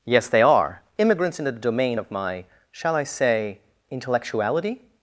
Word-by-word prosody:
"Yes - - +3
they - - +5
are; - - +4
immigrants 210 -7 +2
in 150 - -5
the 135 - 0
domain 120 0 -1
of 110 - -6
my 90 -2 -6 0.3
shall 165 -1 -3
I 150 - +1
say 110 -7 -1 0.3
intellectuality?" 125 - -2
125 Hz, 155 wpm, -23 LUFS, 110-160 Hz, 0.3 s, they